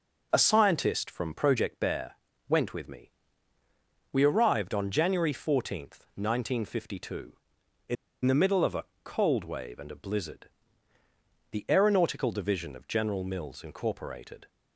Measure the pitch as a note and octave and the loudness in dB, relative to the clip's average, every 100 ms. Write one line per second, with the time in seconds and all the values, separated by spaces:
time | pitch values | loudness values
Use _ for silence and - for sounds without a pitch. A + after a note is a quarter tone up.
0 | _ _ _ - - A3 G#3 E3 A2 - | _ _ _ 2 4 6 6 4 0 -2
1 | - - E2 D#2 C#3+ A#2+ G2 _ G2 D2+ | -8 -6 -6 2 2 4 0 _ -2 -2
2 | B1+ - _ _ - D#3+ A#2 E2+ C#2 C2 | -6 -14 _ _ 0 0 0 -6 -10 -14
3 | A#1+ _ _ _ _ _ _ _ _ _ | -18 _ _ _ _ _ _ _ _ _
4 | _ C3+ C#3+ F3 A#3 B2 F#2 G#2 G2 G2+ | _ 2 4 4 2 2 0 -2 0 0
5 | F3+ F#3 E3 C#3 - C#3 - E2+ C#2+ - | 0 0 -2 -2 0 0 0 -8 -8 -18
6 | _ - G#2 A#2+ A#2 B2 G#2+ A#2+ - F#2+ | _ -4 -2 -2 0 -4 -2 -6 -6 -10
7 | - F2 B1 _ _ _ _ _ - A#2 | -8 -8 -10 _ _ _ _ _ -8 -8
8 | _ _ B2+ C3+ F#3 G3 C#3 F2 - _ | _ _ 2 2 2 2 2 -2 -8 _
9 | - - G3 A#2+ E2 D2 B1 B1+ D2 D2 | -8 0 2 2 -2 -8 -8 -10 -12 -10
10 | F#2+ G#2 E2 - - _ _ _ _ _ | -2 -2 -2 -12 -20 _ _ _ _ _
11 | _ _ _ _ _ G#2+ - E3 G#3 G3+ | _ _ _ _ _ -8 2 4 4 4
12 | E3+ C3+ B2 G2+ F2+ F#2 D#2 B1+ - A2+ | 2 0 -2 0 0 -2 -2 -10 -4 -2
13 | A2 G2 F#2 F#2+ D2+ - D#2+ - A2+ - | 0 -2 -2 -4 -6 -10 -14 -4 -4 -4
14 | D2 B1+ A#1+ - - _ _ | -8 -10 -12 -18 -20 _ _